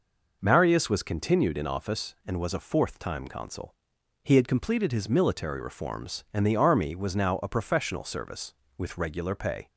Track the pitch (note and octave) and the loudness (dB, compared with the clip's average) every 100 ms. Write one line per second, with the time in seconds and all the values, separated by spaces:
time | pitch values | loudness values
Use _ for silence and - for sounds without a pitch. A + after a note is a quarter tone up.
0 | _ _ _ _ G2 C#3 F3+ E3+ - G2+ | _ _ _ _ 4 6 6 4 2 -2
1 | - E2 - F3+ G2+ D2 D2 C#2 - G#2+ | -2 -6 2 2 4 0 -2 -4 -4 -4
2 | - _ - F2+ F2 G2 - D#3+ A#2+ - | -6 _ -6 -2 -2 -4 -2 0 0 -2
3 | F#2 D2 C2 - A1 - - _ _ _ | -6 -6 -6 -10 -10 -10 -14 _ _ _
4 | _ _ - C3+ - B2+ - A#3 F#3+ A#2 | _ _ 4 6 6 0 0 -2 0 -2
5 | F#2+ C#3+ D#3+ - D#2 C#2 A#1+ - C#2+ A1 | 0 2 2 0 -6 -6 -8 -8 -8 -8
6 | - - - G#2+ G#2 A2 D3+ C#3 D2+ F2 | -8 -12 -6 0 2 4 4 4 0 -4
7 | G2 G2 F#2+ F#2 G2 A#2 - E3 - F2 | -4 0 0 -2 -2 -4 -2 -4 -2 -8
8 | - D#2 G#1+ - - _ _ - F2+ - | -6 -8 -8 -12 -14 _ _ -8 -8 -4
9 | E2 E2 E2+ - F2 G#1 - | -4 -4 -4 -4 -4 -6 -10